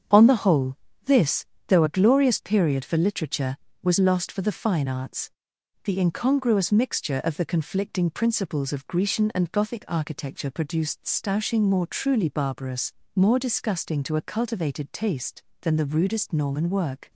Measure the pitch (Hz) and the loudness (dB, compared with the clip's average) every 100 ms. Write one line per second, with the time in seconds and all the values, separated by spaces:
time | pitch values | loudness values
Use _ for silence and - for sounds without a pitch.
0 | _ 208 233 240 202 147 131 - - - | _ 8 8 6 2 2 0 -6 -20 -14
1 | - 269 151 - - - - 180 156 185 | 2 2 2 -2 -10 -20 2 4 4 4
2 | 208 277 269 - - 208 165 135 - 160 | 4 4 2 0 -2 0 2 0 -2 0
3 | 185 - 147 - 131 139 - _ 175 180 | 0 -2 -6 -4 -4 -6 -12 _ -2 2
4 | 185 180 - - 190 - 220 170 131 131 | 2 2 -2 -4 -4 -4 -2 0 -2 -4
5 | 131 - - _ _ _ _ _ - 185 | -6 -10 -12 _ _ _ _ _ -6 0
6 | 180 - 247 277 240 208 180 208 254 - | 0 0 0 2 2 0 2 0 0 -4
7 | - 135 170 151 170 165 - 190 208 - | -4 -2 -2 -2 -2 -2 -2 -4 -4 -2
8 | 175 - 233 - 196 147 139 139 - 175 | -2 0 -2 -2 -4 -4 -4 -6 -4 -2
9 | 202 - 214 190 175 208 208 233 - 170 | -2 0 -2 0 0 0 -2 -6 -4 -4
10 | 151 143 139 - 139 - 151 160 151 - | -4 -6 -8 -6 -6 -4 -4 -2 -4 -6
11 | - - 208 202 - 226 202 190 170 - | -8 -6 -2 -2 -2 0 2 0 -2 -4
12 | 277 254 160 - 139 131 131 123 - _ | -2 0 0 -2 -4 -4 -6 -6 -8 _
13 | - - 196 247 247 - - 185 - 147 | -6 2 2 2 -2 -4 -4 -4 -4 -4
14 | 139 156 - 220 240 190 156 139 139 - | -2 -4 -4 -4 -4 -2 -4 -4 -10 -4
15 | 220 135 - - _ _ 170 156 143 151 | -4 -2 -6 -14 _ _ -2 0 0 0
16 | 190 220 - 151 143 139 170 196 156 131 | 0 -2 -2 -2 -2 -2 -2 0 -2 -6
17 | - | -12